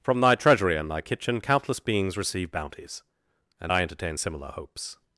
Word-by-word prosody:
From 130 Hz, -1 st, +1 dB
thy 125 Hz, 0 st, +7 dB
treasury 105 Hz, -, +5 dB
and 75 Hz, 0 st, -6 dB
thy 80 Hz, 0 st, -5 dB
kitchen 120 Hz, +6 st, -4 dB
countless 140 Hz, +3 st, 0 dB
beings 100 Hz, -4 st, -1 dB
receive 90 Hz, -3 st, -4 dB
bounties, -, -, -9 dB, 0.6 s
and 85 Hz, +3 st, -3 dB
I 90 Hz, 0 st, +4 dB
entertain 85 Hz, -2 st, -5 dB
similar -, -, -5 dB
hopes. -, -, -11 dB
95 Hz, 175 wpm, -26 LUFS, 85-125 Hz, 0.6 s, thy